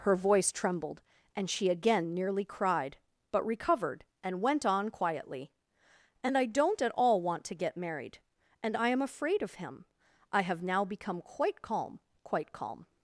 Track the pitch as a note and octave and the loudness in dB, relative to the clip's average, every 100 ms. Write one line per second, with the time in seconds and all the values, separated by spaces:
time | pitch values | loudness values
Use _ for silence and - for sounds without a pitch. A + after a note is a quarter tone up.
0 | G#3 F#3 F#3+ G3+ F3+ - G3 F3 D3+ - | 4 4 6 4 4 0 -2 -2 -4 -10
1 | _ _ _ - F#3 - F#3 F3 A3 G#3+ | _ _ _ -6 -4 0 2 4 4 2
2 | E3 F3 F#3 G3 G3+ - F#3+ E3 C3+ - | 2 -2 0 -2 -4 0 2 2 -2 -10
3 | _ _ _ G#3 A3 A3+ - D#4 E3 B2 | _ _ _ 0 0 -2 2 2 2 -6
4 | - _ F#3 F#3 A#3 D4 A3 G3 G#3+ - | -16 _ -6 0 0 2 2 0 -2 -2
5 | F3 D#3 - C#3 C#3+ _ _ _ _ _ | -2 -2 -8 -10 -12 _ _ _ _ _
6 | _ _ B3+ C4+ B3+ C4+ D#4 G#4+ B3 - | _ _ 0 0 2 2 2 2 -2 2
7 | B3 G3+ F3 E3+ - E3 F3 - F3 D3+ | 4 4 2 -4 -8 -4 -4 -4 -6 -6
8 | A#2 - _ _ _ _ A3+ G#3+ A#3 B3+ | -10 -16 _ _ _ _ -4 0 0 2
9 | C4+ - D4 G#4 G#3+ - D#3 C3 - _ | -2 -4 -2 -2 -2 -8 -12 -12 -20 _
10 | _ _ _ G3+ F#3 E3+ F3+ F#3 G3 G#3 | _ _ _ -2 0 -2 0 0 -2 -6
11 | G#3+ F3 - - F4 - - G#3 C3 - | -8 -8 -10 -2 -2 -2 -6 -4 -4 -12
12 | _ _ - F3 - - G#2+ G#2+ - _ | _ _ -4 -4 -4 -10 -10 -10 -18 _